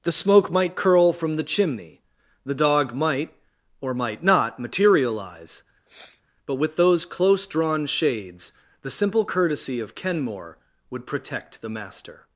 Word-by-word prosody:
The 170 Hz, -, -1 dB
smoke 200 Hz, +4 st, +6 dB
might 185 Hz, -1 st, 0 dB
curl 175 Hz, -2 st, +5 dB
from 160 Hz, -2 st, -4 dB
the 155 Hz, -, -3 dB
chimney, 150 Hz, -, -1 dB, 0.5 s
the 140 Hz, -, -3 dB
dog 145 Hz, -3 st, +2 dB
might, 150 Hz, +1 st, -2 dB, 0.5 s
or 130 Hz, -1 st, -4 dB
might 120 Hz, -2 st, -5 dB
not, 190 Hz, -5 st, +3 dB
materialize, 115 Hz, -, 0 dB, 0.8 s
but 135 Hz, -, -4 dB
with 155 Hz, +3 st, -2 dB
those 175 Hz, -1 st, +3 dB
close 195 Hz, +3 st, +2 dB
drawn 155 Hz, -4 st, -1 dB
shades 105 Hz, -, -1 dB, 0.3 s
the 135 Hz, -, -8 dB
simple 205 Hz, -, +1 dB
courtesy 150 Hz, -10 st, -1 dB
of 110 Hz, -2 st, -9 dB
Kenmore 120 Hz, -, -6 dB, 0.3 s
would -, -, -10 dB
protect -, -, -7 dB
the 110 Hz, -, -10 dB
master. 110 Hz, -3 st, -11 dB
155 Hz, 140 wpm, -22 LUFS, 120-180 Hz, 0.8 s, smoke